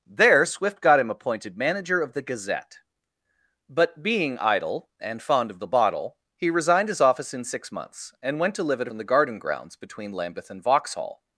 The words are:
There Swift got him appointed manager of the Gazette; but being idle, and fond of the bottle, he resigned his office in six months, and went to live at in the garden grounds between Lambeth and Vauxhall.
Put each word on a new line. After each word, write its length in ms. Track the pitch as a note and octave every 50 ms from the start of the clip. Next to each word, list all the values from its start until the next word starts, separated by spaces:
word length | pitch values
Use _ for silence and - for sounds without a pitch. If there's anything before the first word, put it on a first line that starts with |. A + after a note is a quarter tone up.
| _
There 400 | _ G2 - G#3 A#3+ F#3 C#3 D#3+
Swift 360 | - - - F#3+ G3+ G3+ _
got 180 | - E3 D3 C#3
him 120 | B2 A2
appointed 460 | G#2 - - C3 A2+ G#2 - G#2+ F2+
manager 440 | G2+ B2+ D3+ F#3 G3+ F#3 E3 F#3 F3+
of 120 | D#3 C3 -
the 100 | C#3+ C3
Gazette; 560 | - B2+ A2 F#2+ G2 F2 C2 - _ - - _ _ _ _ _ _ _ _ _ _ _ _ _ _ _ _ _ _
but 320 | C3 C#3+ E3+ E3 - D#3
being 380 | D3 G#3 A#3 G#3+ E3 C#3 B2+ -
idle, 500 | F2+ A2 G#2 F#2+ D#2+ D#2+ G2+ E3 _ _ _ _
and 220 | - G#2 A2+ A2+
fond 300 | - - D3 B2+ A#2 G#2+
of 80 | G2 F2+
the 80 | G2+
bottle, 500 | F2 G#2+ B2 A2 G2 E2+ D#2 - B2 _ _ _ _ _
he 140 | _ F3+ E3+
resigned 400 | E3 E3+ D3+ E3 F3 F#3 G#3 G#3+
his 120 | G3 -
office 340 | D3 C3 B2+ - C#3 - -
in 80 | B2+ A#2+
six 280 | - - B2 - -
months, 400 | G#2 F2 C2 - - - - - _ _
and 200 | - C3 D3 D3+
went 160 | E3+ G3 G3
to 80 | - F#3
live 180 | D3 C3+ A#2
at 60 | B2 A#2+
in 60 | A2+
the 80 | G#2+ A2
garden 340 | G2+ B2+ C#3+ D3+ C3 A2 G2
grounds 380 | D#2+ D2+ D2 B1 B1 - -
between 380 | _ - G2+ - - G#2 G#2 G2
Lambeth 360 | F2+ F2 F2 D#2+ F#2 - -
and 120 | G2+ F#2+
Vauxhall. 600 | F2 A#2+ C3 D3 D3 - - F2 B1+ G1+ - _ _ _ _